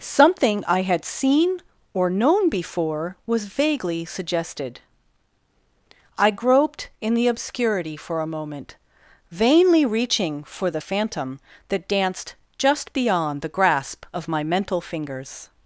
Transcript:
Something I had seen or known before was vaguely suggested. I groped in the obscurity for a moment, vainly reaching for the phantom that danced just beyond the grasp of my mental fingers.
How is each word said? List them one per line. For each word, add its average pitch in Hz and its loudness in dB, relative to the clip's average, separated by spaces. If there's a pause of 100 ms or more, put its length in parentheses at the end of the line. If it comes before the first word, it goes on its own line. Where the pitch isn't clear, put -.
Something 277 4
I 185 2
had 185 0
seen 330 0 (320)
or 180 2
known 302 2
before 165 -4
was 220 -2
vaguely 190 -2
suggested. 160 -6 (1400)
I 208 4
groped 254 0 (100)
in 226 0
the 240 2
obscurity 214 -2
for 160 -4
a 160 -4
moment, 151 -10 (560)
vainly 311 6
reaching 185 -2
for - -4
the 156 -4
phantom 156 -4 (300)
that 190 -4
danced 190 -2 (240)
just 277 0
beyond 170 0
the 156 -8
grasp 165 0
of 165 -6
my 156 -2
mental 180 -2
fingers. 143 -10 (160)